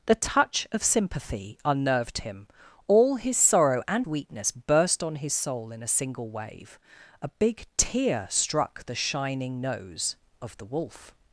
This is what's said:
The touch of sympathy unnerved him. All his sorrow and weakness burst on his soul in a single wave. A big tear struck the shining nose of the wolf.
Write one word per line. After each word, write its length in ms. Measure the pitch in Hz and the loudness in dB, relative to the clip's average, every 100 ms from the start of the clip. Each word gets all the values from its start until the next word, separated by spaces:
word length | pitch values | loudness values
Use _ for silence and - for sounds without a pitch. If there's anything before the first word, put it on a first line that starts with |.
| - | 2
The 80 | |
touch 520 | 226 - - - - - | 2 4 2 2 0 -4
of 120 | 220 | -2
sympathy 760 | - 233 196 143 - 107 98 - | 2 2 0 -4 -6 -8 -8 -4
unnerved 560 | 147 139 139 127 120 - | -2 2 2 2 0 -8
him. 280 | 113 98 101 _ - - - | -10 -12 -18 _ -20 -14 4
All 300 | 208 262 262 | 6 6 2
his 200 | 247 247 | -2 2
sorrow 460 | - 196 147 127 - | 6 6 6 4 0
and 200 | 196 | -2
weakness 460 | 160 151 - 117 - | -2 -4 -6 -6 -6
burst 520 | 120 - 151 175 - | -6 4 4 4 0
on 140 | 165 151 | -2 -4
his 160 | 143 | -4
soul 380 | - 147 127 113 | -4 -2 -6 -8
in 100 | 113 | -10
a 120 | 117 | -2
single 360 | - 131 127 113 | -2 -2 -6 -6
wave. 500 | 107 110 - - - _ - - _ | -8 -10 -12 -18 -20 _ -20 -20 _
A 60 | 160 | -10
big 360 | _ 220 220 - - | _ 0 0 -4 0
tear 500 | - 240 269 120 98 | 0 2 0 0 -2
struck 560 | - - 151 - - | -2 0 0 -2 -6
the 100 | - | -10
shining 680 | 120 - 147 135 135 127 127 | -6 -4 -2 -4 -4 -4 -4
nose 560 | 131 110 95 82 - - _ _ | -4 -6 -8 -6 -6 -6 _ _
of 160 | 113 - | -14 -12
the 80 | |
wolf. 480 | 104 143 143 - - _ _ | -6 -6 -6 -12 -20 _ _